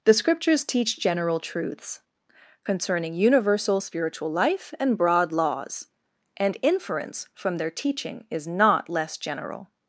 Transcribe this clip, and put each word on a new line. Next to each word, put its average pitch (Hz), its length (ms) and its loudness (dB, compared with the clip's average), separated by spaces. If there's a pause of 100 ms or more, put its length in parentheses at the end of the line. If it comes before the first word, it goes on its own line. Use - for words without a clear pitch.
The 220 120 8
Scriptures 320 480 2
teach - 360 -2
general 170 400 0
truths, - 600 -8 (640)
concerning 175 500 -2
universal 202 680 4
spiritual 160 520 -4
life 247 480 0
and 262 160 2
broad 175 360 2
laws, 151 560 -2 (500)
and 202 240 0
inference 294 720 -2
from 175 240 -4
their 165 120 -2
teaching - 600 -6
is 160 180 -6
not 185 400 2
less 160 300 -4
general. - 520 -8 (180)